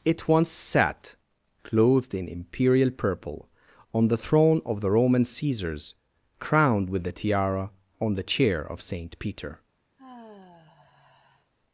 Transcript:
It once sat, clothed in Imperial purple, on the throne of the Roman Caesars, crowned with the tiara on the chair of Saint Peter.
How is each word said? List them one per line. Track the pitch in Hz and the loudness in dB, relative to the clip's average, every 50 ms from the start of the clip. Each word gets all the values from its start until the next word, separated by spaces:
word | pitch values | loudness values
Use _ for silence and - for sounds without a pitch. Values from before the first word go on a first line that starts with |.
| _ | _
It | 160 165 - - | 0 -2 0 2
once | - 160 160 165 - | 2 4 4 4 2
sat, | - - - - - 147 101 73 - _ - - - _ _ _ _ _ _ _ _ _ | 0 0 0 2 4 2 2 2 -2 _ -18 -20 -20 _ _ _ _ _ _ _ _ _
clothed | _ - - 110 110 123 131 131 127 - - | _ 0 4 4 6 6 4 2 0 -2 -8
in | 92 92 | -6 -6
Imperial | - - 87 87 _ - - 127 127 127 131 131 131 | -8 -10 -12 -12 _ -4 0 2 4 4 4 4 2
purple, | 131 - - 101 90 - - 87 78 - - _ _ _ _ _ _ _ _ _ - | 0 -2 -2 -2 -2 -4 -8 -12 -12 -12 -16 _ _ _ _ _ _ _ _ _ 0
on | 113 113 | 2 2
the | 110 117 | 2 2
throne | 110 - - 151 156 156 160 160 160 - | -2 0 2 4 4 4 4 2 0 -2
of | 120 110 107 | -6 -6 -4
the | 107 95 | -2 2
Roman | 101 117 123 127 127 123 120 | 2 2 4 4 4 2 2
Caesars, | - - - 151 147 127 104 92 82 78 73 - - - _ _ _ _ _ _ _ _ _ | 0 -2 -4 -2 -4 -4 -4 -4 -6 -6 -6 -10 -12 -14 _ _ _ _ _ _ _ _ _
crowned | - - 151 156 151 135 113 101 98 90 | -6 0 2 2 4 2 2 0 -2 -2
with | 95 95 87 | -4 -4 -6
the | 90 | -6
tiara | 87 - - 104 101 98 98 98 95 95 95 101 _ _ _ _ _ _ | -10 -6 -4 -2 0 0 0 -2 -2 -4 -6 -8 _ _ _ _ _ _
on | 117 110 101 | -4 -2 -2
the | 95 92 | -4 -4
chair | - - - 139 107 90 76 - | -6 -2 0 2 0 0 -2 -6
of | - 85 - | -10 -8 -8
Saint | - - 98 87 82 82 - _ | -6 -6 -6 -8 -10 -12 -14 _
Peter. | - 104 98 - - 73 78 _ _ _ _ _ _ _ _ _ 269 262 247 240 226 220 208 196 185 180 175 165 156 156 165 160 147 143 _ 143 139 139 _ _ _ _ _ _ _ _ _ _ _ _ | -8 -8 -8 -8 -12 -12 -14 _ _ _ _ _ _ _ _ _ -20 -20 -20 -20 -20 -20 -20 -20 -20 -20 -20 -20 _ _ _ _ _ _ _ _ _ _ _ _ _ _ _ _ _ _ _ _ _ _